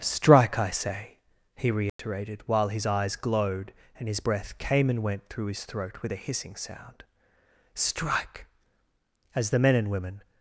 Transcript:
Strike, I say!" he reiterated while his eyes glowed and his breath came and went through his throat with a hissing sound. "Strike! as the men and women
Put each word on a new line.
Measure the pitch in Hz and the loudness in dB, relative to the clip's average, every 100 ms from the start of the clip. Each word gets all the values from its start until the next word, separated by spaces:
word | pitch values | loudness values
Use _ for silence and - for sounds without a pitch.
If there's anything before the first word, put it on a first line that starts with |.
Strike, | - - - 143 120 - | -6 2 8 10 8 0
I | 98 | -2
say!" | - 101 98 - _ _ _ _ - | -4 -6 -6 -12 _ _ _ _ -2
he | 123 | 0
reiterated | 107 101 - 113 98 104 104 - | 0 -2 -4 -8 -6 -8 -10 0
while | 110 104 | 0 2
his | 107 | 0
eyes | 104 101 98 - | 0 0 0 -2
glowed | 120 110 101 95 98 - - - | 0 2 2 -2 -8 -16 -20 -8
and | 113 | -6
his | 104 | -2
breath | - 104 - - | 0 -2 -4 -10
came | - 139 135 | 0 2 4
and | 120 | 2
went | 107 98 _ | -2 -4 _
through | - 104 | -6 -6
his | 101 | -6
throat | - 110 92 - | -8 -8 -8 -8
with | 90 | -8
a | 98 | -6
hissing | - 127 - | -6 -8 -8
sound. | 92 - - - - - _ _ _ _ _ _ | -14 -14 -14 -18 -20 -20 _ _ _ _ _ _
"Strike! | - - - 156 - - - - _ _ _ _ _ _ _ _ | -4 -4 -2 -2 -2 -4 -18 -20 _ _ _ _ _ _ _ _
as | - 107 | -4 0
the | 123 | 4
men | 135 | 4
and | 127 104 | 4 2
women | 98 92 101 _ _ | -4 -6 -12 _ _